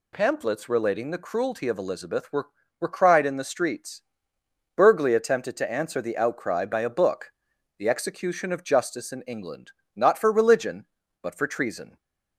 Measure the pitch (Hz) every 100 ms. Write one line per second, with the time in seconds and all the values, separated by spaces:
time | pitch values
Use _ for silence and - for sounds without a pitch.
0 | _ - 220 302 - 107 - 117 110 98
1 | 127 107 - 220 262 233 131 104 95 90
2 | 87 117 - 143 - _ _ _ 165 -
3 | 185 165 143 135 131 - 170 113 - -
4 | _ _ _ _ _ _ _ - 208 180
5 | 139 113 - 131 123 - 104 120 160 139
6 | 113 107 120 - 107 87 101 113 117 120
7 | 165 - - _ _ _ _ _ 104 135
8 | - - 180 175 190 175 - 135 - 120
9 | - 117 123 113 87 65 64 _ _ -
10 | 131 - 220 214 226 226 101 90 - _
11 | _ _ 87 - 143 - 123 87 65 _
12 | _ _ _